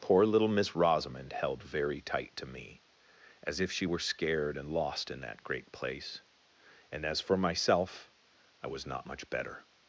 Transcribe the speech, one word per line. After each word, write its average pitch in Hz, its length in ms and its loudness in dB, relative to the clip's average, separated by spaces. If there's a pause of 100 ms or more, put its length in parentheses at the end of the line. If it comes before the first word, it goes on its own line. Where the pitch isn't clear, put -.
Poor 98 240 8
little 110 220 6
Miss 101 280 2
Rosamond 73 560 2
held 67 320 -4
very 71 380 -2
tight - 340 -6
to - 100 -10
me, 64 360 -16 (640)
as 76 160 -4
if 92 120 0
she - 140 -2
were 85 160 0
scared 76 580 0
and 71 140 -6
lost 76 400 -2
in 64 100 -8
that 57 220 -12
great - 280 -8
place; - 500 -8 (720)
and 76 140 -6
as 78 160 -2
for 95 160 2
myself, 90 720 2 (520)
I 67 60 -6
was 67 200 -8
not 65 220 -8
much 69 240 -10
better. 62 340 -6 (240)